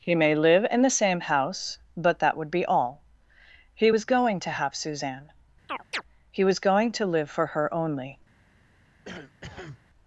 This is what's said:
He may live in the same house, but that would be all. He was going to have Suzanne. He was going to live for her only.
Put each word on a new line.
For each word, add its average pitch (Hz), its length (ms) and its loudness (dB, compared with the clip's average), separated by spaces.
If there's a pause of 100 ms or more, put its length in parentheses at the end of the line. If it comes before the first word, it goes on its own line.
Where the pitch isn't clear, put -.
He 175 120 2
may 156 180 4
live 165 380 6
in 240 100 2
the 262 80 4
same 190 300 0
house, 151 580 -2 (180)
but 170 240 2
that 151 160 2
would 156 140 -8
be 175 160 -2
all. 139 380 -2 (720)
He 220 160 4
was 220 160 2
going 247 340 0
to 170 100 -8
have 147 240 -4
Suzanne. 143 600 -10 (960)
He 196 140 -2
was 190 160 2
going 208 340 2
to 214 120 -2
live 160 260 0
for 165 160 0
her 151 260 -2
only. 143 460 -6 (1900)